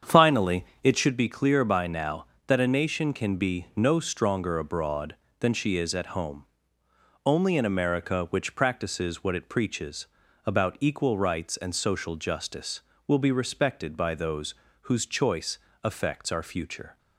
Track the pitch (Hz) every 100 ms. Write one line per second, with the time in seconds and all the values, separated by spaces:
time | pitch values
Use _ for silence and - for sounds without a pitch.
0 | - 165 160 131 92 90 - _ 135 131
1 | 147 123 117 - 139 143 113 92 87 82
2 | 78 76 - _ - 131 127 135 156 -
3 | 156 135 107 95 95 90 90 - 123 165
4 | 160 - 107 98 90 82 76 85 78 73
5 | 76 - _ _ 120 113 104 90 85 90
6 | 85 95 80 73 - _ _ _ _ _
7 | _ _ 139 156 190 165 110 95 87 87
8 | - 92 85 98 - - 131 123 101 -
9 | 90 82 95 90 - - 104 - 73 -
10 | - _ _ _ - 101 92 - 147 143
11 | 139 101 95 82 85 - 90 - 107 92
12 | - 80 90 78 - 76 - - _ _
13 | - 143 139 127 120 - 139 - 80 76
14 | 85 78 82 76 76 - _ _ - 120
15 | - - 131 82 - - _ _ 113 -
16 | 85 71 - 85 - 90 80 - - _
17 | _